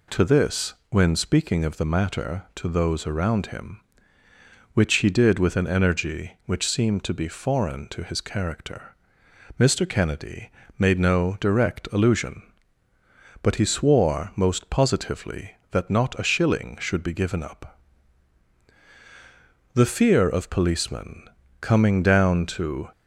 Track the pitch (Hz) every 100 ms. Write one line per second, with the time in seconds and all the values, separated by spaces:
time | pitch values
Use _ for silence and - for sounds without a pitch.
0 | _ - 95 143 80 - - - _ 101
1 | 87 82 - 151 - 85 80 - 78 85
2 | 98 - - 90 - - 90 85 82 80
3 | 80 78 95 113 - - - 101 _ _
4 | _ _ _ _ - _ _ - 107 -
5 | 107 92 120 92 87 95 85 92 92 82
6 | 80 78 80 _ - 92 - - 113 101
7 | - 85 80 - - 135 90 67 71 -
8 | 87 - - 101 90 80 - - - _
9 | _ _ _ _ - - 127 - 180 -
10 | 82 71 - 50 - _ - - 95 92
11 | 90 90 90 101 104 107 104 - - 101
12 | 113 113 65 - - _ _ _ _ _
13 | _ _ - - - - 107 - 139 139
14 | 85 71 85 - 92 90 - - 135 -
15 | - - - - - _ _ 92 - 104
16 | 127 - - - 165 87 60 - - 90
17 | 87 85 92 87 73 - - _ _ _
18 | _ _ _ _ _ _ _ _ _ -
19 | - - - _ _ _ _ 123 120 -
20 | 233 160 90 90 - - 87 82 - 60
21 | 50 - - _ _ _ - 113 107 98
22 | 92 98 95 87 82 - 80 67 - _